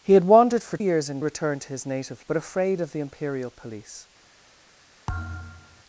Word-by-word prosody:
He 195 - +5
had 195 -1 +9
wandered 230 +4 +7
for - - -7
years 165 -8 0
in 140 -1 -7
Return 150 -1 -3
to - - -12
his 135 -3 -8
native 130 -3 -8
but 155 +1 -1
afraid 185 +3 -2
of 170 -4 -5
the 155 - -6
Imperial 140 -3 -7
police. 110 -3 -16
150 Hz, 165 wpm, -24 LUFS, 135-185 Hz, -, had